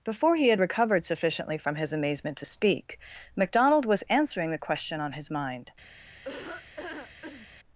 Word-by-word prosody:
Before 270 +10 +1
he 295 -6 +2
had 220 -4 +4
recovered 190 0 +1
sufficiently 165 -2 -2
from 145 -1 -4
his 155 0 0
amazement 145 -1 -2
to 140 - +3
speak, 205 +7 0 0.4
MacDonald 240 +9 +3
was 205 -3 +3
answering 215 - +1
the 155 - -5
question 155 +1 -4
on 150 -2 -6
his 150 +1 -8
mind. 130 -4 -7
165 Hz, 140 wpm, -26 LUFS, 150-220 Hz, 0.4 s, had